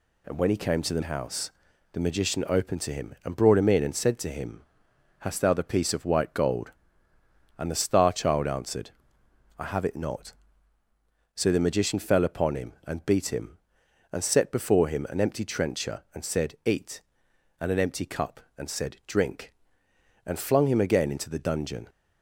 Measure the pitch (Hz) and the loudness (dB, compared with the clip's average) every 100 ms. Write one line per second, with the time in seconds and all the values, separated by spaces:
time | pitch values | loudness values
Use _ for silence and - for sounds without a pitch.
0 | _ _ - 73 92 104 - 82 82 82 | _ _ -12 -2 0 0 0 0 0 -2
1 | 80 71 60 - - _ _ _ _ - | -2 -6 -6 -8 -10 _ _ _ _ -4
2 | 87 87 92 95 - 92 - 87 - 71 | -2 0 -2 -2 2 0 0 -6 -6 -8
3 | 58 - - 87 110 101 104 95 71 71 | -10 -12 -10 4 6 8 6 4 2 0
4 | 123 117 80 71 62 55 _ _ _ _ | -2 -2 -8 -6 -10 -10 _ _ _ _
5 | _ _ 95 - 98 87 - 98 85 85 | _ _ -8 0 2 2 0 -2 0 -4
6 | 85 82 71 - 71 60 57 _ _ _ | 0 0 0 0 0 0 -6 _ _ _
7 | _ _ _ _ _ - 85 82 - 98 | _ _ _ _ _ -8 -4 -4 2 6
8 | 90 - 92 73 71 67 - 60 - _ | 4 4 0 2 0 -4 -6 -10 -10 _
9 | _ _ _ _ _ - - 98 90 - | _ _ _ _ _ -12 -6 -2 -4 -4
10 | 80 62 - _ _ _ _ _ _ _ | -6 -6 -12 _ _ _ _ _ _ _
11 | _ _ _ - 98 87 87 87 98 104 | _ _ _ 0 2 4 2 2 0 -2
12 | - 95 87 - 80 69 60 - - 82 | 2 2 2 0 -2 -2 -8 -14 -10 -6
13 | - 98 - 58 57 - _ _ _ _ | 0 0 0 -6 -8 -18 _ _ _ _
14 | _ 87 - 139 - 123 - 95 78 76 | _ -6 0 0 2 -4 2 4 4 0
15 | 71 90 101 - 101 - 80 62 - - | -4 -2 -2 -2 -8 -2 -2 -2 -8 -10
16 | _ 78 - 92 78 - - 101 - - | _ -14 -4 -2 -2 -2 -2 -2 -4 -18
17 | _ _ _ _ _ _ 85 92 92 - | _ _ _ _ _ _ -2 0 0 -2
18 | 87 - 76 - _ - 71 - 71 - | -8 -4 -6 -8 _ -14 -10 -6 -8 -8
19 | - 101 71 - - _ _ _ _ _ | -2 0 0 -2 -18 _ _ _ _ _
20 | _ _ - 87 - 135 143 117 95 101 | _ _ -8 -8 2 2 4 4 4 2
21 | 73 71 - 80 82 80 71 60 55 _ | 2 -4 -6 -4 -2 -2 -4 -8 -12 _
22 | _ _ | _ _